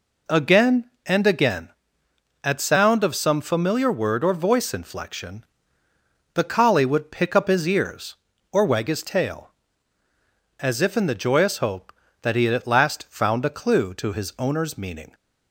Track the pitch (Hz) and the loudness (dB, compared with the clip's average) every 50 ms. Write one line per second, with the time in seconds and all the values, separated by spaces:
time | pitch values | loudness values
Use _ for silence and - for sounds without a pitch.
0 | _ _ _ _ _ - 156 160 139 - 180 202 233 254 254 247 233 _ _ _ | _ _ _ _ _ 0 0 0 4 6 6 6 6 4 2 0 -2 _ _ _
1 | _ - 180 202 202 208 190 - 156 123 95 82 85 - _ _ _ _ _ _ | _ 0 0 2 4 2 2 4 0 0 0 -2 -10 -14 _ _ _ _ _ _
2 | _ _ _ _ _ _ _ _ - 139 139 - - - 156 190 202 214 226 220 | _ _ _ _ _ _ _ _ -4 -4 -4 -4 0 2 2 4 4 4 4 2
3 | 202 170 131 - - 160 151 151 143 - 175 170 170 185 214 247 269 262 196 117 | 0 -2 -2 -2 0 0 0 0 -2 -2 -2 -2 0 0 0 0 0 -2 -2 0
4 | 110 107 110 120 151 180 190 165 165 190 240 254 - - - 90 85 - - 92 | 0 0 0 0 0 0 -2 0 0 0 0 0 0 -4 -8 -8 -10 -10 -10 -12
5 | 82 - - - - 87 95 110 - _ _ _ _ _ _ _ _ _ _ _ | -10 -10 -10 -12 -12 -12 -14 -16 -18 _ _ _ _ _ _ _ _ _ _ _
6 | _ _ _ _ _ _ _ - - - - - 233 233 202 147 135 127 143 151 | _ _ _ _ _ _ _ -4 -2 0 2 2 4 4 4 4 2 2 0 -2
7 | 147 - - - 175 175 - 196 - - 190 185 151 170 196 185 110 - - - | -2 -6 -4 -4 -4 2 2 0 2 2 -2 0 0 -2 -2 -2 -2 -4 -8 -14
8 | - - - _ _ _ _ _ _ _ - 196 214 160 120 110 113 151 160 - | -16 -16 -16 _ _ _ _ _ _ _ 0 0 2 2 2 0 0 -2 -6 -6
9 | - - - 190 156 101 80 - - - _ _ _ _ _ _ _ _ _ _ | -6 -4 -2 -2 -2 -2 -6 -12 -16 -20 _ _ _ _ _ _ _ _ _ _
10 | _ _ _ _ _ _ _ _ _ _ _ _ - 131 117 117 170 196 - 233 | _ _ _ _ _ _ _ _ _ _ _ _ -4 -4 0 0 -2 0 0 0
11 | 202 165 120 101 - 123 131 147 185 196 - - 131 110 95 92 _ - _ _ | 0 0 -2 -2 0 2 2 4 2 2 0 -2 -2 -4 -4 -6 _ -20 _ _
12 | _ _ _ _ - 120 110 120 120 113 117 123 - 123 120 123 143 151 - - | _ _ _ _ -4 -2 2 2 2 2 2 -2 0 2 4 4 4 4 0 -8
13 | - _ - - 117 104 113 123 127 147 - - - 240 240 170 107 92 92 - | -14 _ -4 0 0 2 2 0 -2 -4 -6 -4 -2 0 2 2 0 -2 -6 -6
14 | - 110 98 107 101 - - - 123 131 147 160 160 156 - - 98 92 85 78 | -6 -4 -4 -4 -8 -8 -6 -4 -4 -4 -2 -4 -4 -6 -8 -10 -10 -10 -10 -12
15 | - - _ _ _ _ _ _ _ _ | -14 -18 _ _ _ _ _ _ _ _